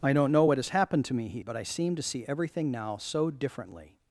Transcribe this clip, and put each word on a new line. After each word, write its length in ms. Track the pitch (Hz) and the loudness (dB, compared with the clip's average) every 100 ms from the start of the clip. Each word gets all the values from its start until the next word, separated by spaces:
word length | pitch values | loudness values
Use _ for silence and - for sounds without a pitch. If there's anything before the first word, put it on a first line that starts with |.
"I 100 | 139 | 4
don't 180 | 143 139 | 4 6
know 140 | 151 | 6
what 160 | 156 135 | 6 4
has 100 | - | 2
happened 360 | 185 190 156 127 | 0 2 2 0
to 80 | |
me," 140 | 127 113 | -2 -2
he 140 | 117 | -8
"but 120 | 107 113 | -8 -8
I 60 | |
seem 340 | 104 - 170 165 | -6 -2 -2 -2
to 60 | |
see 220 | - 131 117 | -4 -8 -6
everything 440 | 147 165 175 156 | -4 -4 -2 -2
now 260 | 117 107 104 | -2 -6 -6
so 340 | - 156 160 | -4 -2 -2
differently. 680 | 139 135 - 92 85 76 _ _ | -2 -6 -4 -12 -14 -18 _ _